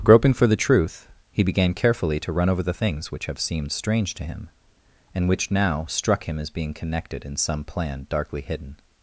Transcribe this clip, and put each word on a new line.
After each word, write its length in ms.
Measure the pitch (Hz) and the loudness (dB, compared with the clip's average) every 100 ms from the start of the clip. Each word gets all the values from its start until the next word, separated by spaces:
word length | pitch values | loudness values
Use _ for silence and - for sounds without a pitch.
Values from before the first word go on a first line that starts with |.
Groping 300 | 107 113 139 | 8 8 8
for 140 | 127 117 | 4 4
the 80 | |
truth, 520 | 104 - 120 80 - - - _ | 2 4 2 2 -6 -20 -20 _
he 120 | - | 0
began 320 | 95 90 92 | 0 2 2
carefully 440 | 87 120 120 82 76 | 2 0 2 0 -2
to 100 | - | -2
run 180 | 82 87 | 0 2
over 140 | 92 | 2
the 100 | 87 | -2
things 400 | - 110 76 - | -2 -2 -4 -8
which 140 | 73 | -8
have 140 | - 73 | -8 -6
seemed 340 | - 80 73 | -4 -4 -4
strange 420 | - - 110 90 | -6 -2 0 -2
to 80 | - | -4
him 260 | 76 76 78 _ _ _ _ _ _ | -8 -8 -12 _ _ _ _ _ _
and 140 | 92 90 | -2 2
which 240 | 92 - | 0 0
now 340 | 98 98 76 80 | 0 0 0 -4
struck 400 | - - 98 - | -4 0 0 0
him 100 | 78 | -6
as 120 | 76 | -6
being 220 | 85 78 | -6 -6
connected 520 | 76 82 82 - 67 | -6 -4 -4 -4 -10
in 100 | 69 | -8
some 300 | 71 - 76 | -6 -4 -4
plan 420 | 76 - 80 67 67 | -4 -4 -4 -6 -4
darkly 320 | 76 71 73 | -4 -4 -8
hidden. 360 | - 78 71 71 _ _ | -6 -8 -8 -14 _ _